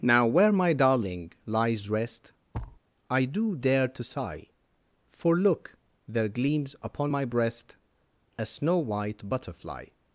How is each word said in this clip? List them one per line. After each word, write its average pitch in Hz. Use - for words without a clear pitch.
Now, 120
where 170
my 180
darling 113
lies 110
rest, 107
I 131
do 190
dare 131
to 127
sigh, 87
For 170
look! 190
there 110
gleams 135
upon 143
my 139
breast 120
A 110
snow 175
white 104
butterfly. 82